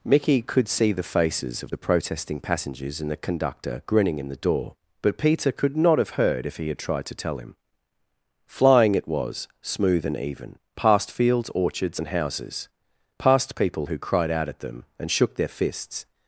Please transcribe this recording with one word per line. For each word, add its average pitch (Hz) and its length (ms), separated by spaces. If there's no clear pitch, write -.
Mickey 135 380
could 113 260
see 107 240
the 90 120
faces 80 580
of 62 120
the 71 60
protesting 82 600
passengers 71 640
and 76 100
the 76 60
conductor 71 680
grinning 98 340
in 69 100
the 69 80
door, 69 380
but 101 160
Peter 156 340
could 143 260
not 160 220
have 107 120
heard 73 360
if 73 80
he 78 140
had 73 100
tried 71 280
to - 80
tell 73 240
him. 58 160
Flying 123 480
it 90 140
was, 64 400
smooth 92 440
and 76 120
even, 62 400
past 104 340
fields, 120 420
orchards, 90 460
and 78 120
houses; 73 600
past - 380
people 85 320
who 78 160
cried 82 320
out 80 180
at 69 100
them 60 260
and 82 140
shook - 240
their 78 120
fists. - 600